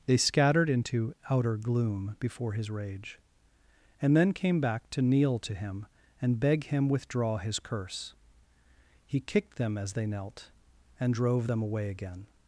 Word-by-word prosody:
They 130 -1 +5
scattered 150 +4 +5
into 120 0 0
outer 120 -4 +2
gloom 105 -3 -1
before 120 -2 -4
his 110 0 -4
rage, 105 0 -9 0.8
and 140 +2 +6
then 180 +4 +6
came 180 -2 +1
back 115 -5 -2
to 135 - -2
kneel 130 -1 +4
to 110 - -6
him 100 0 -8 0.4
and 125 -2 +1
beg 145 +3 +3
him 140 0 +1
withdraw 120 -5 -1
his 110 +2 -3
curse. 95 -5 -7 0.9
He 140 - -1
kicked 210 +9 -2
them 110 -4 -2
as 100 -1 -6
they 115 0 -2
knelt 100 -1 -8 0.5
and 125 -1 +2
drove 120 0 +1
them 120 -2 0
away 105 -1 -3
again. 95 0 -10
120 Hz, 160 wpm, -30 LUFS, 105-135 Hz, 0.9 s, and